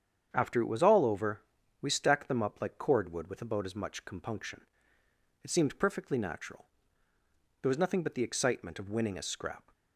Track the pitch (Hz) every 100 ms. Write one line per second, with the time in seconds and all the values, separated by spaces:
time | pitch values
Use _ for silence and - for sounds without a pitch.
0 | _ _ _ - 117 123 113 113 180 214
1 | 123 101 107 107 _ _ _ _ 139 -
2 | 147 143 - 127 104 - 104 _ - 123
3 | 90 85 87 95 120 107 95 101 90 -
4 | - 92 - 107 - - _ _ _ _
5 | _ _ _ _ - - 139 - 196 -
6 | - 135 95 78 - - - _ _ _
7 | _ _ _ _ _ _ 135 135 180 190
8 | 156 - 113 - 131 - 85 80 101 110
9 | 110 92 - - - - _ _ _